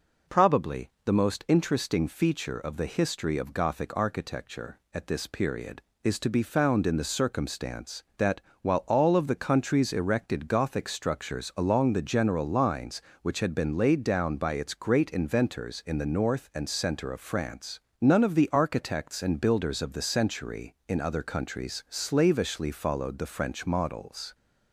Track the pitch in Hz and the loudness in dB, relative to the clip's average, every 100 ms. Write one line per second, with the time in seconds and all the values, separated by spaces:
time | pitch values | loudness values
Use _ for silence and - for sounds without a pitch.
0 | _ _ _ 180 190 139 80 65 67 _ | _ _ _ 4 6 6 0 -8 -10 _
1 | - 101 101 - - 165 - 139 - 90 | 2 4 4 0 2 2 4 -2 2 0
2 | 78 - 165 151 - 62 78 76 78 - | 0 2 0 0 -6 -6 -6 -4 -4 0
3 | 165 - 82 76 65 - 82 - 76 - | -2 0 -2 -2 -2 -2 -2 -2 -6 -2
4 | 107 95 - 64 - - 58 - _ 82 | -2 -4 -6 -10 -10 -12 -12 -14 _ -10
5 | - 71 - - 87 60 52 - _ _ | -4 -4 -4 -2 -2 -2 -10 -16 _ _
6 | 113 104 123 117 110 151 147 117 90 80 | -2 0 0 0 0 2 4 4 2 0
7 | 73 - 131 - 71 - 65 60 58 - | -2 -2 -2 -2 -4 -6 -8 -8 -12 -16
8 | _ - 101 - _ _ 95 90 - 123 | _ 0 0 0 _ _ 0 0 2 4
9 | 156 180 147 123 - 135 - 143 127 - | 4 4 2 -4 2 2 4 2 2 0
10 | 90 110 - 82 76 107 131 101 - - | 0 0 0 -6 0 0 0 -4 -6 -4
11 | 87 76 - 64 - - 92 113 135 95 | -4 -4 -6 -8 -6 -2 2 4 4 2
12 | 78 117 110 87 76 107 127 71 60 - | 0 2 2 2 0 2 2 0 -8 -12
13 | - - 87 - 101 82 76 78 120 156 | -16 -6 -6 -2 -2 0 0 2 2 2
14 | 113 95 82 71 80 73 73 - - 127 | 2 0 0 0 -2 -2 -6 -8 2 2
15 | 160 90 78 117 123 - 60 60 - 78 | 2 -2 0 0 0 -2 -10 -10 -4 -2
16 | 73 82 110 131 - 78 71 - 92 76 | 0 0 0 -2 -6 -8 -6 -2 -2 -2
17 | 65 65 - 104 67 57 - - _ _ | -6 -8 -4 -4 -4 -10 -14 -16 _ _
18 | 123 185 233 160 147 139 156 123 - 82 | 6 6 4 4 4 4 2 -2 -2 -6
19 | - - 92 76 110 113 85 67 76 73 | -6 -4 0 2 2 2 0 -4 -6 -4
20 | - 120 110 - 62 55 60 _ - 90 | -2 0 0 -2 -8 -10 -12 _ -4 -2
21 | 78 80 - 82 65 62 64 - - - | 0 -2 -4 -4 -4 -6 -8 -8 -10 -8
22 | - 143 175 139 90 - 78 71 82 71 | 0 4 4 4 0 -2 -4 -2 -2 -2
23 | 65 69 78 - 67 - - 87 80 57 | -4 -6 -8 -4 -4 -4 -2 0 -2 -6
24 | - - - - _ _ _ | -12 -14 -16 -16 _ _ _